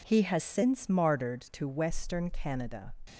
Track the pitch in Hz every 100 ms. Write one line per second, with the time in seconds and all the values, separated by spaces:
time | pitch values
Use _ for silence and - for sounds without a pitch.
0 | - 220 185 170 - - 247 262 - 185
1 | 160 143 123 127 - - 143 135 160 -
2 | - 175 175 - - 131 120 110 101 -
3 | -